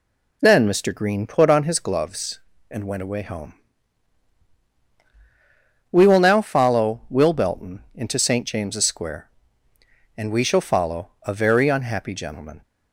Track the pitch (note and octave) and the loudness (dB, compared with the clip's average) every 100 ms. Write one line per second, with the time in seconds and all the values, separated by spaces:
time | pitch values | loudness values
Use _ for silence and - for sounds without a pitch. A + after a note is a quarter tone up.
0 | _ _ _ _ A#3 F#3+ G#2+ G2 - - | _ _ _ _ 4 6 4 0 -6 -6
1 | G#2 G2+ - - D#3 D3 D3 E3 - E2+ | -4 -4 -4 2 4 4 0 -4 -2 -4
2 | D#2 - - - _ _ _ A2+ G2+ G2 | -4 -8 -12 -14 _ _ _ -10 -8 -8
3 | F#2+ G2+ G2 F2 D2 _ _ _ _ _ | -6 -8 -8 -12 -14 _ _ _ _ _
4 | _ _ _ _ _ _ _ _ _ _ | _ _ _ _ _ _ _ _ _ _
5 | _ _ - _ _ _ _ _ _ F3 | _ _ -20 _ _ _ _ _ _ 4
6 | G3 F#3+ F3+ G#3+ - D3 B2+ A#2+ A2 A#2 | 6 6 6 2 0 2 2 2 0 -4
7 | - B2+ D#3 D3+ F#2+ E2+ F#2 F#2 - - | -4 2 2 2 -2 -4 -12 -16 -18 -12
8 | A#2 C3 - B2 - A2 G2+ G#2 - - | -6 -4 0 -2 -2 -6 -6 -2 -4 -4
9 | E2 D2+ - _ _ _ _ _ _ _ | -12 -12 -16 _ _ _ _ _ _ _
10 | _ - G#2+ A2 B2 F#3+ - G2 E2+ E2 | _ -10 -4 -2 0 -2 0 0 0 -6
11 | - _ - G2+ A2 A#2 C#3+ C3+ B2 G#2 | -12 _ -10 -2 2 4 2 0 -4 -8
12 | - F#2 E2 D#2 D#2+ D2+ _ _ _ | -8 -10 -12 -12 -16 -20 _ _ _